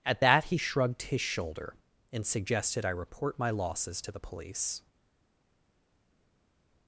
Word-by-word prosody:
At 125 +1 +1
that 140 +4 +8
he 180 - 0
shrugged 125 -6 +1
his 135 -3 -2
shoulder 80 -8 -4 0.4
and 110 -2 -4
suggested 105 -4 0
I 95 - +1
report 90 +12 -5
my 120 -1 +1
losses 90 -6 -2
to - - -9
the - - -12
police. - - -4
120 Hz, 130 wpm, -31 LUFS, 95-135 Hz, 0.4 s, that